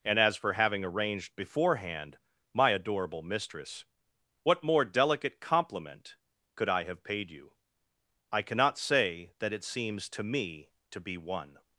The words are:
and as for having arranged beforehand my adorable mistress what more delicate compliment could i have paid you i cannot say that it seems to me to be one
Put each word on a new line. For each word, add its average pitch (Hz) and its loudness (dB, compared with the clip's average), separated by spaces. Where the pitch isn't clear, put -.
and 107 2
as 107 6
for 101 -2
having 101 2
arranged 101 -4
beforehand 95 -2
my 127 6
adorable 92 -2
mistress 87 -8
what 170 2
more 151 4
delicate 135 2
compliment 92 -2
could 104 0
i 90 2
have 87 -10
paid 104 -6
you 71 -20
i 107 2
cannot 131 2
say 92 0
that 107 -2
it 107 -6
seems 107 -6
to - -8
me 98 -6
to 98 -10
be 90 -8
one 80 -8